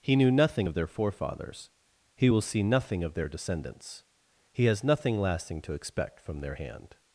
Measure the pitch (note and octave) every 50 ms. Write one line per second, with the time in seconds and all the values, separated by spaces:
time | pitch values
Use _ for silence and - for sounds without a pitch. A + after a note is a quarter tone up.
0 | _ - C3+ C3+ C3 B2+ B2+ C3+ D3+ D#3 - A#2+ G2 F2 D2 F2 E2 - - -
1 | G#2+ G#2 F#2+ - - C#2 - - - - - - - - _ _ _ _ _ _
2 | _ _ _ - B2+ B2+ A2+ G#2+ - - - A2 G2+ G#2 B2 C3 B2 - G#2+ F2+
3 | E2+ D#2+ D#2 E2 D#2+ D2+ C#2+ D#2+ - - F#2 D#2+ C2 C2 - - - - - -
4 | _ _ _ _ _ _ _ _ _ _ _ - B2 A#2 G#2+ G2+ - C#3 D3+ -
5 | - C3+ A2+ G#2 G2 F#2+ F2 E2 - - E2+ D#2 - - D2+ C#2+ - - _ -
6 | E2+ - - - _ - D#2 D2 C#2+ C#2+ D2 - D2 B1+ - - - - - _
7 | _ _